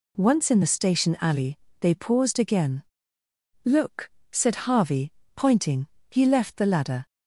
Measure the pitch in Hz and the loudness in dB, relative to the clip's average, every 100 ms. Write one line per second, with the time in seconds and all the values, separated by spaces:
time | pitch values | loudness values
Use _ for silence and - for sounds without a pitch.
0 | _ - 196 311 - 220 165 - 190 175 | _ -2 2 2 2 2 2 0 0 0
1 | 170 165 165 139 131 147 - _ 175 170 | -2 -2 -2 -2 -4 -8 -20 _ -2 -2
2 | - 247 262 - 226 202 143 131 _ _ | 0 0 0 -2 0 0 0 -4 _ _
3 | _ _ _ _ _ _ 247 294 - - | _ _ _ _ _ _ 0 0 0 -10
4 | - _ _ - 247 - - 247 151 135 | -16 _ _ -2 -2 -2 -2 0 0 -2
5 | 143 - _ - 269 226 - 135 143 - | -4 -12 _ -2 2 2 0 -4 -6 -14
6 | _ 254 262 269 208 - 202 175 139 127 | _ 0 2 2 0 -2 0 0 -2 -6
7 | 135 _ | -10 _